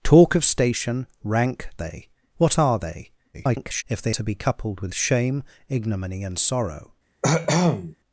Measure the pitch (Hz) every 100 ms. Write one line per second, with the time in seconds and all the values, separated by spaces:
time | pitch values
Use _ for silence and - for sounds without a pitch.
0 | - 160 175 170 - - 123 117 - 127
1 | 127 _ 107 113 123 - - - 82 95
2 | - _ _ - 165 - 143 110 82 82
3 | - _ _ - 135 123 - - - 113
4 | 117 110 110 101 - - 110 95 95 92
5 | - 123 123 139 - - _ 135 110 98
6 | 92 92 98 90 - 127 104 73 - _
7 | _ _ - 160 - 160 175 110 85 -
8 | _